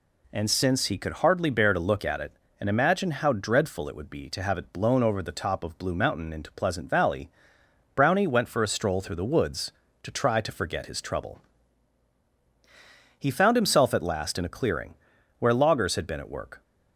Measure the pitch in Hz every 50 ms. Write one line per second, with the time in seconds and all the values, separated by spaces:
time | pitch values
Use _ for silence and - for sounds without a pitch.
0 | _ _ _ _ _ _ - 107 107 107 - - - 131 131 123 - - 101 -
1 | - 92 82 - - 160 185 175 170 156 117 113 107 104 98 87 85 95 104 101
2 | - 76 73 73 73 73 _ _ _ _ _ _ - 101 101 113 131 160 185 -
3 | 196 185 143 - - 147 127 101 - 107 113 139 160 - - - 76 71 - -
4 | 76 - 76 71 69 65 - 101 92 101 95 87 - - - 87 104 113 131 131
5 | 120 110 104 98 90 85 - - - 101 95 - - 82 82 _ 90 92 85 87
6 | 110 147 - 80 82 80 80 78 78 - _ - 107 95 85 90 76 - - 170
7 | 175 110 73 65 - - _ _ _ _ _ _ _ _ _ _ _ _ _ -
8 | 135 156 185 196 202 170 123 120 120 - - 120 110 101 - - - 101 90 95
9 | 95 - - 82 92 120 160 156 92 76 69 - - - _ _ _ _ _ _
10 | - - - - - 131 113 110 107 - - - 92 80 - 76 - - 57 -
11 | - - 92 76 65 52 - - _ _ _ _ _ _ _ _ _ _ _ _
12 | _ _ _ _ _ _ _ _ _ _ _ _ _ _ - - - - - -
13 | _ _ _ _ - 139 127 - 190 220 240 240 208 - - 156 131 - - 98
14 | 76 85 80 76 76 - - - 87 85 - - 139 110 82 65 55 - 85 _
15 | _ _ _ _ _ _ _ _ 123 120 120 123 143 156 165 127 98 87 - 104
16 | 82 - 78 71 67 52 65 65 - - - - _ _ _ _ _ _ _